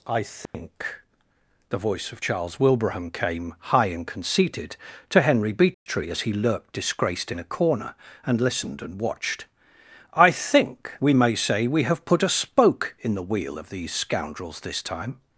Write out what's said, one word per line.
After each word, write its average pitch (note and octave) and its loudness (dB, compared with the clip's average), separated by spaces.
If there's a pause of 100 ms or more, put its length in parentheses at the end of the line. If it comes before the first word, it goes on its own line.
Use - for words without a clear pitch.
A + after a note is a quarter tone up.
"I A#2 -2
think," - -12 (640)
the A2+ -2
voice G2 -4
of - -10
Charles F2+ -4
Wilbraham A2 2
came, E2+ -4
high A#2+ 2
and E2+ -6
conceited, - -2 (320)
to F3 6
Henry A2 2
Beechtree G#2 0
as E2+ -6
he A2 -2
lurked G#2+ -2
disgraced - -4
in E2+ -6
a E2+ -10
corner - 0 (300)
and A#2+ 2
listened B2+ -2
and G2 -10
watched, - -6 (680)
"I E3+ 8
think - 0
we C#3+ 4
may A#2+ 6
say A2 0
we D3 2
have D#3 -2
put F3 2
a F#3 0
spoke - 2
in A2 0
the F#2 -6
wheel D#2+ -4
of D#2+ -14
these F2+ -8
scoundrels D#2+ -6
this - -8
time. F#2+ -8 (180)